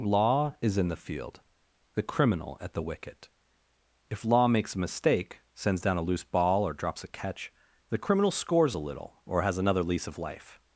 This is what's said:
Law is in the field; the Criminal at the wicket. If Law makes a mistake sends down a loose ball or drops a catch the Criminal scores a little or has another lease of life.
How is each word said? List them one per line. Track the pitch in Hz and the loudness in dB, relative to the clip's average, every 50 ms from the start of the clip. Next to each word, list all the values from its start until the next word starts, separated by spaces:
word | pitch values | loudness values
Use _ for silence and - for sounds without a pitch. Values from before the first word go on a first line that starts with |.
| 110 | 2
Law | 104 101 101 107 113 131 143 151 147 - _ | 2 2 4 4 4 4 2 0 -2 -4 _
is | - 110 95 101 | -2 0 2 2
in | 90 | 0
the | 87 82 | 0 -2
field; | - - - 76 69 62 60 - - _ _ _ _ _ _ _ _ _ _ _ | -6 -8 -8 -8 -8 -8 -10 -12 -18 _ _ _ _ _ _ _ _ _ _ _
the | 110 | -6
Criminal | 104 - - - 147 123 95 80 76 76 71 - | -6 -4 0 2 2 2 2 0 -4 -10 -12 -12
at | 90 87 | -12 -6
the | _ - | _ -6
wicket. | 78 80 78 - - - - _ - _ _ _ _ _ _ _ _ _ _ _ _ _ _ _ _ _ | -4 -4 -8 -8 -10 -18 -16 _ -20 _ _ _ _ _ _ _ _ _ _ _ _ _ _ _ _ _
If | 110 - - | -10 -6 0
Law | 110 117 123 123 | 4 4 6 6
makes | 123 117 110 - - - | 6 4 2 2 0 -2
a | 98 | -2
mistake | 90 - - - - 156 131 92 87 _ - - _ _ _ | -2 -2 -4 0 2 2 2 2 0 _ -14 -20 _ _ _
sends | - - 104 95 87 | -4 -2 0 0 2
down | - 101 92 | 0 0 0
a | 87 | 0
loose | 82 87 92 87 | 0 0 -2 -2
ball | - _ - 90 87 90 92 101 | -2 _ 0 2 2 4 2 2
or | 104 85 | 0 -2
drops | 73 - - 82 - - | -4 -4 -6 -6 -6 -8
a | - - | -14 -16
catch | - - - 98 92 - - - _ _ _ _ _ _ _ _ | -12 -10 -8 -8 -8 -10 -14 -16 _ _ _ _ _ _ _ _
the | 117 107 | -6 -4
Criminal | - - 202 190 202 196 | 0 2 2 4 2 2
scores | - - - - 170 165 160 139 107 | 0 -2 -4 2 4 4 4 4 2
a | 82 | -4
little | 73 73 69 - 50 - _ _ _ | -6 -6 -8 -10 -12 -14 _ _ _
or | - 92 87 | -2 0 2
has | 90 98 87 | 2 2 0
another | 92 95 101 95 92 | 2 2 2 2 2
lease | 85 85 90 85 - | 2 2 0 -2 -2
of | 85 78 - | -6 -8 -8
life. | 82 76 76 76 - - - - _ _ _ | -8 -8 -10 -12 -16 -20 -20 -20 _ _ _